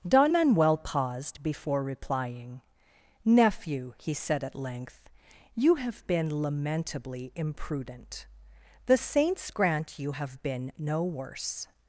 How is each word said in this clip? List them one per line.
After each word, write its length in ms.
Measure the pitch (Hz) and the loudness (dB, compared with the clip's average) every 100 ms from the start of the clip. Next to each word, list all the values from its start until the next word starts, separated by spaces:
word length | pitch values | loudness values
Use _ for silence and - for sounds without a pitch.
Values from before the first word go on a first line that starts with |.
| 175 | 6
Don 260 | 262 294 | 6 6
Manuel 460 | 339 320 175 156 156 | 4 4 6 4 4
paused 640 | - 143 127 123 139 - | 0 -2 -2 -6 -10 -6
before 400 | 147 147 - 143 | -6 -4 -2 -2
replying. 800 | 135 135 - 135 123 123 120 123 _ _ _ _ _ _ | -2 -6 -4 -2 -2 -8 -14 -16 _ _ _ _ _ _
"Nephew," 680 | 220 240 220 - 165 139 127 - | 4 6 6 2 -6 -6 -6 -8
he 160 | - | -6
said 300 | 147 - 147 | -6 -2 -2
at 100 | 135 | -2
length, 540 | - 131 123 127 - - - _ - _ | -8 -8 -8 -10 -16 -20 -20 _ -20 _
"you 200 | - 285 | 2 4
have 320 | 320 247 - - | 4 0 -6 -2
been 340 | 170 160 147 | 0 0 -2
lamentably 920 | 147 143 147 160 160 143 131 127 127 | -2 -2 -2 -2 -4 -8 -8 -10 -10
imprudent. 880 | - 156 147 - 147 127 123 - - - - - - - - | -6 -6 -4 -6 -4 -6 -12 -16 -16 -18 -20 -20 -20 -20 -14
The 120 | - 254 | 4 4
saints 540 | - 294 320 370 - | 4 2 2 0 -6
grant 480 | - 185 156 160 - | 0 0 0 -4 -8
you 140 | 143 | -8
have 340 | 139 139 131 | -6 -8 -6
been 300 | 143 127 131 - | -6 -4 -8 -8
no 260 | 151 156 | -4 -2
worse." 640 | 180 147 127 - - - - _ | -2 -4 -10 -10 -10 -10 -14 _